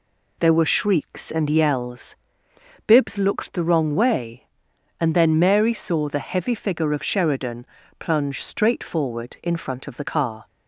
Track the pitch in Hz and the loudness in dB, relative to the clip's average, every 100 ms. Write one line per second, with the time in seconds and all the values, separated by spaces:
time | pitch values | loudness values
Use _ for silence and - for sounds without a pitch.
0 | _ _ _ _ 165 165 160 - 208 180 | _ _ _ _ 2 4 2 0 2 0
1 | - - - 160 151 156 156 131 123 120 | 0 -14 -6 -2 0 2 2 0 -4 -10
2 | - - _ _ _ _ - - - 262 | -14 -18 _ _ _ _ -20 -18 6 6
3 | - - 196 - - - 165 165 156 147 | 6 -2 0 -2 -6 -4 2 2 2 2
4 | 254 170 117 120 _ _ _ _ _ _ | 2 0 -4 -14 _ _ _ _ _ _
5 | 165 165 165 160 180 208 220 226 - 165 | 0 4 4 4 4 4 2 -2 -4 -2
6 | 151 143 - 185 208 233 - 170 156 147 | -2 -4 -4 -4 -4 -4 -4 -2 -2 -2
7 | - 208 165 135 123 120 123 - _ _ | -2 0 0 0 -4 -6 -12 -20 _ _
8 | - 156 143 135 - - 214 247 - 165 | -2 0 0 -4 -8 0 0 0 -4 -2
9 | 135 117 120 - 175 170 - 127 - - | -2 -4 -8 -8 -4 -4 -4 -6 -8 -8
10 | 143 160 123 110 - _ | -4 -2 -2 -4 -18 _